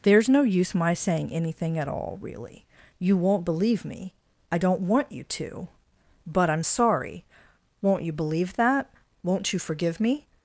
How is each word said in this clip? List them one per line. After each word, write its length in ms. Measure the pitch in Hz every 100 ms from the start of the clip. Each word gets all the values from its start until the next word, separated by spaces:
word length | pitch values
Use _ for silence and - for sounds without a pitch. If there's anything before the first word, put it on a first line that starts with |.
There's 240 | 202 208 226
no 140 | 277
use 320 | 262 185 180
my 200 | 175 170
saying 380 | 170 - 160 147
anything 460 | 165 165 160 165 160
at 100 | 143
all, 300 | - - -
really. 440 | - - 117 - _ _ - _
You 160 | 180 196
won't 280 | 180 196
believe 400 | 170 160 214 220
me. 280 | 147 - 185 _ _ _ _
I 60 | 170
don't 240 | 185 185
want 320 | 180 240 -
you 120 | 147
to; 440 | - - 151 - 180 _ _ _ _ _
but 240 | - 170 175
I'm 160 | 156
sorry. 640 | 160 - 233 151 - 175 _ _ _ _ _ _
Won't 220 | 196 190
you 100 | 165
believe 440 | 151 156 160 180 -
that? 340 | 233 277 - _ _ _
Won't 280 | 170 190 196
you 60 | 185
forgive 420 | - 156 170 165
me?" 260 | 220 294 _ _